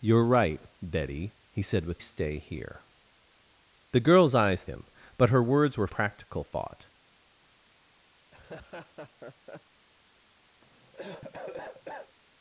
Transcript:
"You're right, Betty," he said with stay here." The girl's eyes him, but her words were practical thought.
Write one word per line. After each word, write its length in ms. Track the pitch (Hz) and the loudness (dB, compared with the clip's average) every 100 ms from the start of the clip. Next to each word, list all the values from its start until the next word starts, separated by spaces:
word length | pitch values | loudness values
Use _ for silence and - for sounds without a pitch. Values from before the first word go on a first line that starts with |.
"You're 220 | 110 113 | 4 4
right, 340 | 117 123 92 78 - _ | 6 4 2 -2 -12 _
Betty," 540 | 90 80 67 71 101 _ _ | -6 -4 -4 -6 -10 _ _
he 100 | - | -6
said 240 | 95 101 | -2 -2
with 160 | 82 85 | -2 -8
stay 440 | - - 78 76 | -10 -6 -4 -6
here." 420 | - 73 50 - - _ _ _ _ _ _ _ _ _ _ | -8 -12 -12 -16 -20 _ _ _ _ _ _ _ _ _ _
The 80 | 131 | 0
girl's 340 | 120 180 160 | 6 6 8
eyes 300 | 123 101 90 - | 4 2 0 -4
him, 180 | 60 - - - - | -12 -18 -20 -20 2
but 140 | 123 | 4
her 100 | 127 | 4
words 360 | 120 143 147 120 | 4 2 2 0
were 100 | 98 | -4
practical 540 | - 104 - - 80 | -2 -4 -6 -10 -10
thought. 480 | 73 - 50 - - _ _ _ _ _ _ _ _ _ _ _ _ _ _ - - 151 - 175 - - 143 _ 120 - - 151 _ _ _ _ _ _ _ _ _ _ _ _ - - 202 175 - 156 - - 131 - - - - _ _ _ | -8 -8 -10 -14 -20 _ _ _ _ _ _ _ _ _ _ _ _ _ _ -20 -20 -20 -18 -20 -20 -20 -20 _ -20 -20 -20 -20 _ _ _ _ _ _ _ _ _ _ _ _ -20 -18 -16 -14 -16 -14 -12 -12 -14 -16 -16 -16 -16 _ _ _